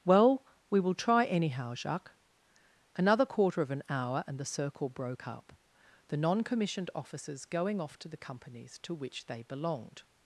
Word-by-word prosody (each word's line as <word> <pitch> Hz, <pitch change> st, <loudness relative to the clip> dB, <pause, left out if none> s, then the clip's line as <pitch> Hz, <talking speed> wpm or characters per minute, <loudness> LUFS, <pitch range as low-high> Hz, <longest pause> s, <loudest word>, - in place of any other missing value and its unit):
"Well, 235 Hz, +9 st, +8 dB, 0.2 s
we 200 Hz, -2 st, +5 dB
will 185 Hz, -1 st, +2 dB
try 235 Hz, +6 st, +5 dB
anyhow, 135 Hz, -, -1 dB
Jacques." -, -, -5 dB, 0.8 s
Another 210 Hz, +8 st, +6 dB
quarter 190 Hz, -8 st, +2 dB
of 140 Hz, -4 st, -2 dB
an 140 Hz, +1 st, -4 dB
hour 135 Hz, -1 st, -1 dB
and 140 Hz, -2 st, -8 dB
the 140 Hz, -, -6 dB
circle 140 Hz, 0 st, -3 dB
broke 125 Hz, 0 st, -8 dB
up, -, -, -12 dB, 0.6 s
the 150 Hz, -, -2 dB
non 170 Hz, +8 st, +3 dB
commissioned 210 Hz, -6 st, -1 dB
officers 150 Hz, -2 st, -9 dB
going 185 Hz, +4 st, -1 dB
off 150 Hz, -4 st, -7 dB
to -, -, -12 dB
the 155 Hz, -2 st, -13 dB
companies 130 Hz, -3 st, -14 dB
to 175 Hz, -, -6 dB
which 135 Hz, -6 st, -9 dB
they 115 Hz, -, -9 dB
belonged. 140 Hz, 0 st, -6 dB
155 Hz, 170 wpm, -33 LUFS, 135-190 Hz, 0.8 s, Well